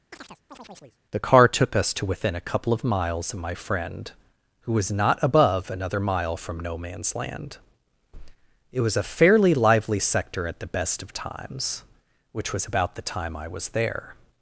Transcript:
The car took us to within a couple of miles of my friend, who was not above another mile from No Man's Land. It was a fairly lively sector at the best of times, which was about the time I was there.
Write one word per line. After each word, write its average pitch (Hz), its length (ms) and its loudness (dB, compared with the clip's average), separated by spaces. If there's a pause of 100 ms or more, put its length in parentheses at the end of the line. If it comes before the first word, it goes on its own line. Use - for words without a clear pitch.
(1120)
The 104 80 -4
car 123 300 10
took - 260 0
us 101 200 2
to - 100 -4
within 95 300 -2
a 87 60 -6
couple - 320 -2
of 110 120 -2
miles 87 480 -2
of 104 60 -8
my 85 160 -6
friend, 92 560 -6 (500)
who 117 120 -4
was 107 180 0
not 101 320 2
above 120 480 4
another 92 280 -4
mile 90 380 -2
from 85 240 -10
No 85 180 -6
Man's 92 380 -8
Land. 127 420 -8 (1160)
It 127 80 -2
was 113 160 0
a 101 60 0
fairly 190 500 6
lively 110 460 4
sector 92 480 -2
at 82 120 -8
the - 80 -10
best - 340 -4
of 90 120 -14
times, - 680 -8 (500)
which 110 180 -6
was - 140 -4
about 90 300 -2
the 95 60 -10
time 82 340 -6
I 78 120 -10
was 90 220 -10
there. - 460 -4 (260)